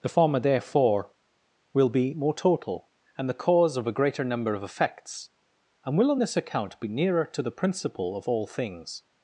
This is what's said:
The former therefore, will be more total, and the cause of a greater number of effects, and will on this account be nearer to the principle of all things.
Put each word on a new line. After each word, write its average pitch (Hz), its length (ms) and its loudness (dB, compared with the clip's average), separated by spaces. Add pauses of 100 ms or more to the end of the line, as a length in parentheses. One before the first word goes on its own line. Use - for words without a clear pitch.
The - 80 -4
former 151 320 2
therefore, 123 720 2 (600)
will 135 160 4
be 131 260 0
more 151 200 -2
total, 151 560 0 (280)
and 131 100 -4
the 127 60 -2
cause 170 440 4
of 117 100 -2
a 113 40 0
greater 135 320 0
number 117 300 -2
of 101 100 -4
effects, - 680 -6 (540)
and 139 140 -2
will 269 140 4
on 269 100 0
this 220 180 -2
account 113 420 -6
be 113 80 -8
nearer 160 400 0
to - 140 -6
the 117 100 -4
principle 101 680 -4
of - 100 -8
all 110 200 -2
things. 95 560 -8 (200)